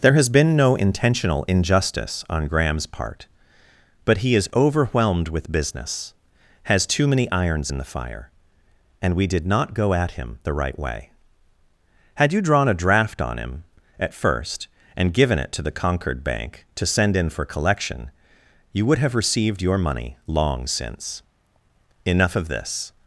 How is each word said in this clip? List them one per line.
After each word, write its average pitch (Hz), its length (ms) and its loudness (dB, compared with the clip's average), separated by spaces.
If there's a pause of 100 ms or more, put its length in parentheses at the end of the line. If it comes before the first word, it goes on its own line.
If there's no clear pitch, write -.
There 135 140 6
has 139 140 4
been 151 260 6
no 135 180 6
intentional 98 680 0
injustice 92 840 0
on 78 200 -4
Graham's 78 400 0
part; - 400 -12 (760)
but 110 140 2
he 123 160 0
is 104 220 2
overwhelmed 120 760 2
with 80 220 -4
business, - 640 -6 (480)
has 98 240 2
too 147 200 0
many 131 240 0
irons 80 400 -2
in 69 100 -6
the 65 120 -10
fire, 60 400 -10 (720)
and 90 120 0
we 95 120 2
did 87 180 0
not 110 300 0
go 104 200 0
at 87 180 0
him 58 320 -12
the 78 80 -2
right 71 260 -4
way. 60 320 -8 (1040)
Had 147 180 4
you 208 80 2
drawn 147 280 4
a 107 60 4
draft 98 460 2
on 60 180 -4
him, 64 260 -10 (340)
at - 160 -4
first, - 540 -2 (280)
and 90 220 2
given 120 220 4
it 65 100 -8
to - 120 -10
the 73 100 -6
Concord 87 500 -4
Bank 57 440 -8 (100)
to - 100 -4
send 104 300 2
in 87 120 2
for 78 160 -6
collection, 73 680 -4 (600)
you 104 140 0
would 143 140 2
have 123 160 0
received 107 460 0
your 92 160 2
money 65 380 -4 (120)
long 73 400 -2
since. - 560 -10 (840)
Enough 90 300 4
of 87 100 -2
this. - 460 -8 (140)